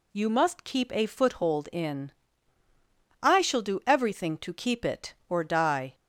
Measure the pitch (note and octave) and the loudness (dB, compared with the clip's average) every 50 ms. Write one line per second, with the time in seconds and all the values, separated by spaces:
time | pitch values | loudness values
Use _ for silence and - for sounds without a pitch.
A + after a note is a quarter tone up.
0 | _ _ _ G3+ G#3 A3 A3 B3 D#4+ F4 - - _ - - C4 B3 - - G#3+ | _ _ _ 0 0 2 4 4 2 2 0 -6 _ -4 -2 -2 -2 0 0 -2
1 | A3 G#3+ - - C4+ B3 - - F3 E3 D#3 D3+ D3 - - F3 E3 D#3 C#3+ C#3 | -2 -2 0 0 0 0 2 0 0 0 0 0 -4 -6 -6 -4 -4 -4 -4 -6
2 | C#3 C3+ _ _ _ _ _ _ _ _ _ _ _ _ _ _ _ _ _ _ | -8 -10 _ _ _ _ _ _ _ _ _ _ _ _ _ _ _ _ _ _
3 | _ _ _ _ - C4+ F4 F#4+ F4 - - A#3+ G3 G#3 G3 - _ - C#4+ C#4 | _ _ _ _ 2 4 4 4 4 2 0 -2 -2 -2 -4 -2 _ 2 2 4
4 | B3 A3 F#3+ - F#3 E3 D#3 D#3 - F3+ E3+ - - B3 A#3+ A#3 - D3+ - - | 2 -2 -2 -2 -4 -4 -4 -4 -8 -12 -10 -4 -2 -2 -2 0 -2 -4 -4 -4
5 | - - - _ _ _ F3 F3 D#3+ D#3 E3+ D#3+ E3 D#3 D3 C3+ C3 C3 - _ | -10 -18 -20 _ _ _ -4 -4 -2 0 0 2 2 2 0 -2 -4 -8 -14 _
6 | _ | _